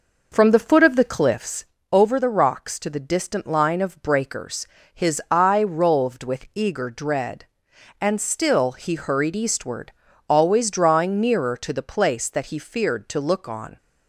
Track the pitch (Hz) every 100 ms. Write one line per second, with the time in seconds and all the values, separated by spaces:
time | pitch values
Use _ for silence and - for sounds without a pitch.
0 | _ _ _ - 220 220 - 311 320 254
1 | 233 - 139 110 - - - _ _ 190
2 | 214 262 247 208 139 - - - 160 143
3 | 135 180 - 202 165 156 151 175 190 -
4 | - 143 135 - - - - _ _ -
5 | 175 147 - 170 185 208 208 160 175 147
6 | 127 123 123 131 - 196 214 139 127 113
7 | 147 143 120 - - _ _ _ - _
8 | 208 208 - - 320 196 127 - - 165
9 | - 139 151 196 220 - - 117 - _
10 | _ _ _ 151 165 214 226 190 165 160
11 | 180 202 233 220 127 123 - 135 - -
12 | 180 117 - 147 - 156 - 233 196 117
13 | - 156 143 185 - 110 113 - _ _